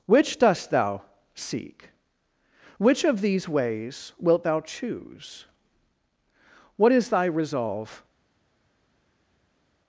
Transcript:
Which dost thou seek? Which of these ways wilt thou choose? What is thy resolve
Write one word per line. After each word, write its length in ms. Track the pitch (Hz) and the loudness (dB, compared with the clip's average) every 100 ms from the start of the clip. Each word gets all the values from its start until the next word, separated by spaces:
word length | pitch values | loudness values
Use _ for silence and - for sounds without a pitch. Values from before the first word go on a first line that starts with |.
Which 320 | - 247 302 - | 4 4 4 2
dost 360 | 233 170 - | 2 2 -2
thou 320 | 139 101 98 - _ _ | 0 0 -4 -12 _ _
seek? 560 | - - - - _ - _ _ _ _ _ _ _ - _ | -18 -10 -10 -10 _ -20 _ _ _ _ _ _ _ -20 _
Which 260 | 208 285 | 2 4
of 160 | 339 220 | 0 0
these 280 | 202 190 175 | 0 -2 0
ways 640 | 147 120 110 117 - - - | -2 -2 -4 -8 -12 -20 -4
wilt 280 | 170 170 | 0 2
thou 160 | 170 156 | 0 -4
choose? 840 | 156 - 240 117 - - - - - _ _ _ _ _ _ _ _ _ _ _ _ - | -6 -10 -8 -8 -12 -20 -20 -20 -20 _ _ _ _ _ _ _ _ _ _ _ _ 2
What 140 | 220 | 4
is 180 | 254 - | 4 2
thy 160 | 185 180 | 0 0
resolve 800 | 160 151 139 113 101 110 - _ _ _ _ _ _ _ _ _ _ _ _ _ _ _ _ _ _ | -2 -4 -4 -4 -6 -10 -18 _ _ _ _ _ _ _ _ _ _ _ _ _ _ _ _ _ _